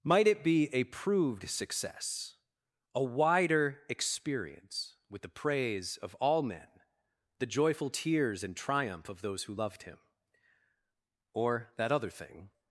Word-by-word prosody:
Might 175 Hz, +7 st, +7 dB
it 210 Hz, -1 st, +5 dB
be 165 Hz, -2 st, +5 dB
a 125 Hz, -1 st, +3 dB
proved 155 Hz, -, 0 dB
success, -, -, -3 dB, 0.6 s
a -, -, +2 dB
wider 155 Hz, +1 st, +4 dB
experience 115 Hz, -, -3 dB, 0.2 s
with -, -, -13 dB
the -, -, -11 dB
praise 120 Hz, -11 st, -1 dB
of -, -, -11 dB
all 150 Hz, +5 st, +4 dB
men, 95 Hz, -, -6 dB, 0.7 s
the 130 Hz, -, -1 dB
joyful 145 Hz, +3 st, +2 dB
tears 140 Hz, -, +1 dB
and 90 Hz, -2 st, -7 dB
triumph 120 Hz, -, -2 dB
of 95 Hz, -3 st, -12 dB
those 100 Hz, -3 st, -4 dB
who 105 Hz, -, -10 dB
loved 105 Hz, -2 st, -5 dB
him? -, -, -16 dB, 1.3 s
Or 120 Hz, +1 st, 0 dB
that 115 Hz, +2 st, 0 dB
other 145 Hz, 0 st, +1 dB
thing? 100 Hz, +1 st, -16 dB
130 Hz, 135 wpm, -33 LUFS, 105-155 Hz, 1.3 s, Might